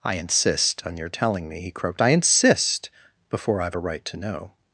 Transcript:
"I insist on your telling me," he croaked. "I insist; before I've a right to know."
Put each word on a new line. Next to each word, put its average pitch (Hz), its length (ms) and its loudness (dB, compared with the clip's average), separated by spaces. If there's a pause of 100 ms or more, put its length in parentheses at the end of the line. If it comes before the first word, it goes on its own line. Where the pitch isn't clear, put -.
"I 101 120 -2
insist - 720 0
on 85 100 -6
your 82 120 -8
telling 95 380 -2
me," 80 140 -10
he 92 80 -8
croaked. - 320 -4
"I 117 80 6
insist; - 800 4 (400)
before 101 320 -2
I've 90 140 -4
a 90 60 -4
right 82 260 -4
to - 100 -8
know." 95 380 -8 (200)